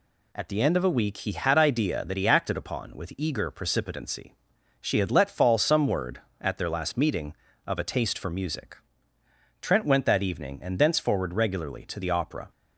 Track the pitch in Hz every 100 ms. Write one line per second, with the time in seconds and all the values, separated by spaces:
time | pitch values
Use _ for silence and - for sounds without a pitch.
0 | _ _ _ - - 101 135 180 185 135
1 | 104 - 110 90 135 147 156 120 98 64
2 | 80 95 98 151 - 82 - 71 55 -
3 | 85 - 156 120 80 - 87 113 - 71
4 | - - - _ _ _ _ _ - 120
5 | 95 135 196 - 127 113 - 156 139 85
6 | 62 - _ _ - - 85 82 80 -
7 | 151 98 73 - _ _ - 98 85 127
8 | 113 - 92 87 90 - - - _ _
9 | _ _ _ _ _ _ - 208 151 139
10 | 131 101 95 76 69 69 87 92 151 -
11 | - 101 90 90 110 90 76 58 - 104
12 | 92 87 82 - - _ _